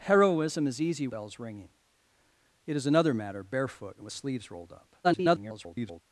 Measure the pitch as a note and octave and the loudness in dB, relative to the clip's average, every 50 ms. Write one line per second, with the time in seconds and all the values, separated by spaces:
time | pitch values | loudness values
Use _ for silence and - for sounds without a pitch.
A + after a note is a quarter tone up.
0 | - - G3 G3 G3+ G3 F3 D#3 D#3 D#3 - E3+ D3 C#3 A#2+ B2+ D#3 E3+ E3 C#3 | 4 6 6 6 8 6 4 2 0 -2 -2 -2 -2 -2 -2 -2 -2 -2 -2 -2
1 | C#3+ B2+ A2+ A2 G#2 G#2 - - A#2+ A2+ G#2+ G2+ F#2 - _ _ _ _ _ _ | -4 -6 -6 -8 -10 -12 -12 -12 -12 -12 -12 -14 -16 -18 _ _ _ _ _ _
2 | _ _ _ _ _ _ _ _ _ _ _ _ _ - D3+ D3 B2+ C#3+ D3 E3 | _ _ _ _ _ _ _ _ _ _ _ _ _ -4 -4 -2 2 4 4 6
3 | E3+ D#3+ B2 A2 G#2 G2+ F#2+ G2+ F#2+ G2 C3 C3 C3+ B2+ - - G#2 F#2+ - _ | 6 4 2 0 -4 -6 -8 -10 -10 -4 -4 -2 -2 -4 -6 -12 -16 -16 -16 _
4 | G#2 G#2+ - - - C#3 C3 A#2+ G#2+ - G2 F2 F2 - - - _ _ _ _ | -16 -14 -14 -8 -6 -6 -6 -6 -8 -12 -14 -16 -14 -16 -20 -20 _ _ _ _
5 | - F3+ E3+ - F3+ E3 F3 G2+ G2+ A2 A2 G#2+ - F2 E2+ - - - E2+ E2+ | 2 2 2 4 4 2 2 2 0 -12 -12 -14 -14 -10 -6 -6 -6 -6 -8 -18
6 | _ _ | _ _